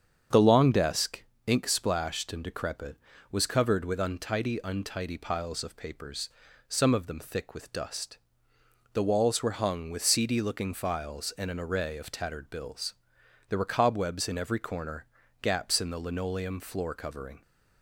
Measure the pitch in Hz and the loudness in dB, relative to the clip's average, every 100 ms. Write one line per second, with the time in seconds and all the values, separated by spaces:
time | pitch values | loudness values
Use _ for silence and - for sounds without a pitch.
0 | _ _ _ 113 107 120 143 104 78 - | _ _ _ 8 10 10 8 6 2 0
1 | - - _ _ - 123 - - 104 85 | -4 -6 _ _ 0 0 0 -2 0 0
2 | 80 - - 85 85 - 85 - - - | -2 -6 -6 -6 -8 -6 -6 -6 -12 -14
3 | _ - - 98 - 131 117 98 87 92 | _ -20 -6 -2 2 2 4 2 2 -2
4 | 92 90 - 110 117 117 95 98 98 92 | -2 -2 -2 -2 0 -4 -4 -4 -4 -6
5 | 90 85 - 85 85 80 82 - 82 - | -6 -8 -4 -4 -2 -6 -8 -10 -12 -10
6 | 73 71 - _ - - _ - 131 117 | -12 -10 -10 _ -20 -20 _ 2 4 4
7 | 85 78 - 92 - 78 - - - - | 0 -10 -6 -6 -6 -14 -8 -8 -6 -8
8 | - - _ _ _ _ _ _ _ 110 | -10 -12 _ _ _ _ _ _ _ -2
9 | 101 104 117 - 117 101 104 87 82 107 | 2 4 4 2 -2 0 0 0 -6 -2
10 | - - 113 117 104 - 98 87 95 82 | 2 2 4 2 0 -2 -4 -2 -2 -2
11 | 73 71 - - 95 87 85 92 80 76 | -4 -8 -8 -6 -4 -4 0 0 0 -4
12 | 76 - 85 76 73 82 67 - - - | -10 -6 -6 -6 -10 -10 -8 -6 -8 -8
13 | _ _ _ _ _ 98 95 - 120 107 | _ _ _ _ _ -2 0 4 4 4
14 | 87 87 - 87 90 113 - 90 78 78 | -4 -2 -4 -4 -2 -4 -2 -6 -6 -8
15 | - _ _ _ 107 92 - - 87 85 | -12 _ _ _ 0 0 0 -2 0 -4
16 | 85 87 92 92 92 92 - 95 85 73 | -4 -2 -2 -2 -4 -6 -6 -4 -4 -4
17 | 78 73 67 - _ _ _ _ | -8 -8 -12 -14 _ _ _ _